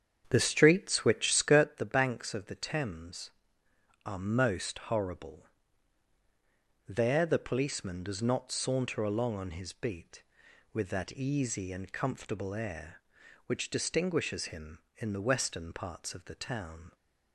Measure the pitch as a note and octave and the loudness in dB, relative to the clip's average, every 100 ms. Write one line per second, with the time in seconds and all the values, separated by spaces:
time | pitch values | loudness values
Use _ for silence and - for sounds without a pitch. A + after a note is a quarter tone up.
0 | _ _ - A#2+ - - D#3 F#3 - - | _ _ 2 4 4 10 10 10 0 2
1 | A#2+ - - - - D3 D3 - G#2+ C3+ | 4 2 2 2 6 6 6 -2 -2 2
2 | C3 A#2 - G#2+ F#2+ G2 - D#3 B2 D#2+ | 0 -2 -8 -8 -8 -12 -6 -4 -4 -6
3 | E2+ - - _ _ _ _ _ _ _ | -12 -14 -16 _ _ _ _ _ _ _
4 | - F#2+ G2 A#2 B2+ F2+ - - - A2+ | -8 -6 -2 2 2 0 -6 -10 -2 -2
5 | F#2+ E2+ C#2+ D#2+ - _ _ _ _ _ | -2 -6 -12 -16 -20 _ _ _ _ _
6 | _ _ _ _ _ _ _ _ - G2+ | _ _ _ _ _ _ _ _ -6 2
7 | A#2 D3 E3+ C3+ - B2 C#3+ - G2 F2+ | 4 4 4 2 2 0 0 -2 -6 -4
8 | F2+ G2 A#2 B2+ - - - C3 B2 - | -4 0 2 0 -2 -4 0 0 0 0
9 | G#2 G#2 A#2+ G2+ F#2+ D#2+ F2 - A#2+ E2+ | 0 2 0 -2 -6 -8 -10 -6 -6 -6
10 | - - _ _ - - _ A2 F#2+ G2 | -14 -20 _ _ -20 -20 _ -4 -2 -2
11 | F2+ - C3 C#3+ B2 - F#2 F#2 F#2+ - | -4 -4 0 0 0 -2 -6 -6 -8 -4
12 | C3+ - - G2 G2 G2+ A2+ D#2+ D#2 - | -4 -4 -6 -4 -4 -4 -4 -6 -12 -18
13 | _ _ - - - - - A#2+ - D#3+ | _ _ -20 -20 -6 -4 -2 -2 0 0
14 | F3+ D#3+ - F#2 - E2+ D#2 D#2 _ - | 0 0 -2 -6 -8 -10 -12 -14 _ -8
15 | A2 G2 G#2 C3 - - E2 - F#2 D#2+ | -4 -2 0 0 -2 -6 -10 -8 -8 -8
16 | - F#2 - - - A#2+ E2 D#2+ E2+ _ | -12 -12 -14 -12 -6 -6 -6 -12 -18 _
17 | _ _ _ | _ _ _